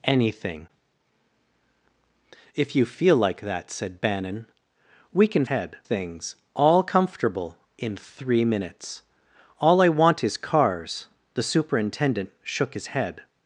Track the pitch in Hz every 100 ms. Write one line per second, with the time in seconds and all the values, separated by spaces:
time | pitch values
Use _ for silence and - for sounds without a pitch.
0 | - 135 113 - 92 78 82 _ _ _
1 | _ _ _ _ _ _ _ _ _ _
2 | _ _ _ - _ - 139 139 120 -
3 | 180 143 101 87 104 90 - - 98 90
4 | 110 98 95 107 113 _ _ _ _ _
5 | _ 175 214 160 135 131 85 - _ 104
6 | 90 85 - - _ - 147 175 180 190
7 | 185 - 117 92 85 - _ _ 117 98
8 | - - 127 117 117 107 87 - - -
9 | _ _ _ _ _ _ 151 180 180 156
10 | 160 156 113 - - 156 120 87 80 -
11 | - _ _ - 113 160 151 127 107 -
12 | 143 104 95 _ - - 135 104 - 139
13 | 95 78 - _